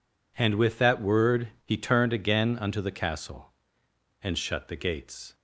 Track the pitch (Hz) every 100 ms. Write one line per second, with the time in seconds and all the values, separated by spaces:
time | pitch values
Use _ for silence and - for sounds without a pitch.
0 | _ _ _ - 113 101 117 - 123 127
1 | 101 107 113 120 113 - _ 107 - 120
2 | 120 117 95 107 113 120 101 104 95 -
3 | 85 78 - 73 - _ _ _ _ _
4 | _ _ 98 85 - 78 - 80 92 76
5 | - - - _